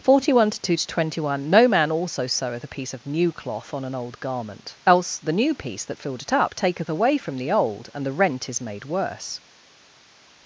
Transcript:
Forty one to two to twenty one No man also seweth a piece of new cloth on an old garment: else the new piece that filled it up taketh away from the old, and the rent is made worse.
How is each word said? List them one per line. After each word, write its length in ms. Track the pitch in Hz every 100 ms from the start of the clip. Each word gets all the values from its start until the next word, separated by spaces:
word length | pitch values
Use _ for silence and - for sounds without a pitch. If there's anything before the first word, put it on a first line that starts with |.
Forty 300 | - 269 277
one 180 | 254 214
to 120 | -
two 160 | - 165
to 100 | -
twenty 420 | - 160 156 147
one 220 | 139 143
No 160 | 196 247
man 240 | 190 151
also 340 | 160 175 -
seweth 380 | 127 - 127 120
a 100 | -
piece 220 | - 131
of 100 | 127
new 260 | 143 156 175
cloth 400 | - 131 110 -
on 140 | 139
an 80 | 131
old 260 | 131 120 123
garment: 580 | 135 127 107 98 - - -
else 320 | 180 - -
the 140 | 147
new 200 | 170 285
piece 320 | 294 131 98
that 140 | - -
filled 240 | 147 123
it 100 | -
up 220 | 269 180
taketh 340 | - 185 175 165
away 300 | 160 233 294
from 180 | - 131
the 140 | 131
old, 400 | 208 127 104 120
and 100 | 147
the 100 | 135
rent 360 | 139 190 127 -
is 100 | 123
made 260 | 120 104
worse. 560 | 135 180 165 95 - - - - - - _ _ _ _ - -